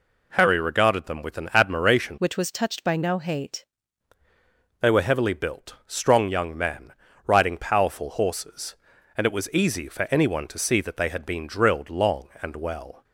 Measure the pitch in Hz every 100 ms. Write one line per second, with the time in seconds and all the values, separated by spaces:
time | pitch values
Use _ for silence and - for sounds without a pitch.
0 | _ _ _ - 98 87 82 78 110 95
1 | - 78 78 - 82 110 95 85 92 123
2 | - 76 175 - 180 - 226 - - 165
3 | 175 180 160 147 139 - _ _ _ _
4 | _ _ _ _ _ _ _ _ 120 110
5 | 92 131 113 90 82 - - - _ -
6 | - 117 101 92 87 80 85 73 - _
7 | _ _ - 101 92 85 - 107 92 -
8 | 73 - 98 - - - - - _ _
9 | _ - 110 101 - 170 196 92 71 -
10 | 95 143 143 78 73 - - 113 90 -
11 | 85 82 76 85 78 92 113 76 73 85
12 | 104 71 67 - 82 76 82 78 64 -
13 | _